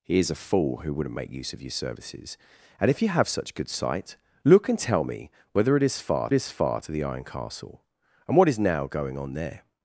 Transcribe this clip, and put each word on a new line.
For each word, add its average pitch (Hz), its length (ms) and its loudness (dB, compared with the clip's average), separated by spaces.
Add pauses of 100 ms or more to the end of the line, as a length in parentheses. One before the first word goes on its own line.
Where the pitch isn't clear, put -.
"He 92 160 2
is 85 120 2
a 78 40 -2
fool 73 420 0
who 76 160 -6
wouldn't 69 220 -4
make - 160 -8
use 65 220 -10
of 60 80 -14
your 65 100 -10
services, - 680 -10 (420)
and 101 100 4
if 143 120 0
you 226 80 2
have 165 180 4
such - 280 -6
good - 140 -6
sight, - 480 -6 (260)
look 185 240 8
and 240 100 0
tell 92 260 2
me 60 260 -6 (220)
whether 123 260 4
it 139 60 4
is - 180 0
far 64 320 0
is - 180 0
far 60 300 0
to - 100 -12
the 78 120 -2
iron 65 200 -4
castle, - 600 -12 (440)
and 127 100 4
what 180 120 8
is 110 100 0
now 82 280 2
going 69 300 -4
on 69 160 -6
there?" 78 300 -8 (220)